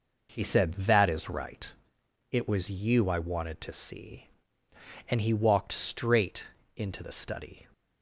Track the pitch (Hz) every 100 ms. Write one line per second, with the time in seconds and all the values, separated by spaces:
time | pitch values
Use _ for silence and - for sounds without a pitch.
0 | _ _ _ - 101 113 87 85 95 107
1 | 98 80 - 80 65 - - - _ _
2 | _ _ _ 123 117 101 92 95 104 123
3 | 92 87 85 87 82 80 - - - 95
4 | 107 - - _ _ _ _ - - -
5 | - 120 110 110 110 101 - - - -
6 | 117 117 92 - - _ _ - 101 -
7 | - - - - - - - _ _ _